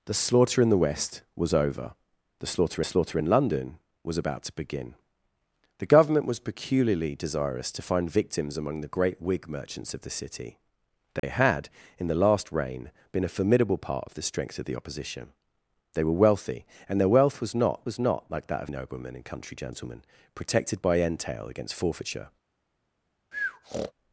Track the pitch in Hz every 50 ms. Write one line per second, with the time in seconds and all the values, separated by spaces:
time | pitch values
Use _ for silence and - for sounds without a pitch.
0 | _ - 107 - - - 120 123 123 123 - 131 120 113 107 92 82 73 76 -
1 | - - - - _ _ _ - 85 78 85 78 73 71 67 57 58 - - _
2 | _ _ _ _ _ _ _ _ - - - - 87 80 - - 80 - - 92
3 | 82 - - 78 76 82 104 131 147 110 78 67 65 65 80 - _ _ _ _
4 | _ 82 82 82 76 78 69 - - - _ - 73 - - 69 64 60 62 _
5 | _ _ _ _ _ _ _ _ _ _ _ _ _ _ _ _ 98 - 147 151
6 | 160 147 156 147 - 113 120 - _ 113 98 - - - 135 131 127 113 98 82
7 | 80 76 71 - 85 78 76 76 71 71 64 64 - - - - - - 92 90
8 | 87 82 73 107 - - - - 76 73 69 76 76 71 76 78 76 71 - 92
9 | 90 92 - - 85 90 92 85 - 80 76 71 - - - - 53 - - -
10 | - - - - - - - - 62 57 - _ _ _ _ _ _ _ _ _
11 | _ _ _ - - 67 65 117 131 131 87 69 - - _ - - - _ _
12 | 90 82 78 82 95 104 107 98 - - 85 78 69 64 65 64 60 85 _ _
13 | _ _ - 95 92 85 - - 95 101 120 123 120 98 95 80 - - 69 64
14 | - - - - 80 - - - 69 - - - 65 - 62 60 _ - 69 73
15 | 67 - - 65 58 - _ _ _ _ _ _ _ _ _ _ _ _ _ 80
16 | 80 78 82 90 104 107 104 95 - - 62 58 - _ - - - - 98 98
17 | 95 95 110 131 139 143 - - 120 101 - 117 120 92 58 - _ 120 104 -
18 | 123 123 85 58 _ _ 87 73 - - 82 - - 73 71 67 65 - 67 64
19 | 62 64 62 64 62 - 73 64 - - - - 71 62 60 - - 62 60 55
20 | _ _ _ _ _ _ _ - 90 - - - - - 110 95 - 90 87 87
21 | 87 82 82 - - - 64 55 53 58 - - 60 - - - 92 85 76 -
22 | - - - 55 50 - _ _ _ _ _ _ _ _ _ _ _ _ _ _
23 | _ _ _ _ _ _ - 831 855 - - - _ - - - - - _ _
24 | _ _